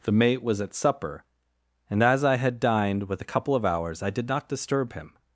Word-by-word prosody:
The 110 - -1
mate 120 +4 +4
was 110 -3 -1
at 100 -4 -7
supper; - - -2 0.6
and 105 - 0
as 130 +4 +5
I 135 -2 +4
had 125 -1 -1
dined 105 -5 +1
with 95 -1 -6
a - - -9
couple 140 - -1
of 120 -6 0
hours, 85 -2 -2
I 100 - -2
did 120 +5 -4
not 135 +2 -3
disturb 135 -2 -2
him. 80 -2 -14
115 Hz, 225 wpm, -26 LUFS, 100-130 Hz, 0.6 s, as